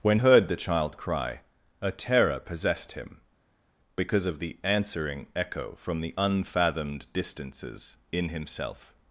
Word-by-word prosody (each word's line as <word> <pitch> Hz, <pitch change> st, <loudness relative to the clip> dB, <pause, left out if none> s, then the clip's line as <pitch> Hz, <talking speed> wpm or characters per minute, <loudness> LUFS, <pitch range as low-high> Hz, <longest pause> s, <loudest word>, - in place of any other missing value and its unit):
When 105 Hz, 0 st, +5 dB
heard 130 Hz, +3 st, +9 dB
the 90 Hz, -, -1 dB
child 80 Hz, -4 st, -1 dB
cry, -, -, -4 dB, 0.4 s
a -, -, -1 dB
terror -, -, +3 dB
possessed 85 Hz, -2 st, -2 dB
him, -, -, -12 dB, 0.8 s
because 95 Hz, +1 st, +1 dB
of 80 Hz, -5 st, -3 dB
the 85 Hz, +1 st, -7 dB
answering 95 Hz, -8 st, 0 dB
echo -, -, -4 dB
from 80 Hz, -2 st, -4 dB
the 80 Hz, -, -5 dB
unfathomed 85 Hz, -7 st, 0 dB
distances 65 Hz, -1 st, -2 dB
in 85 Hz, -1 st, -1 dB
himself. 80 Hz, -3 st, -4 dB
85 Hz, 130 wpm, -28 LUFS, 75-95 Hz, 0.8 s, heard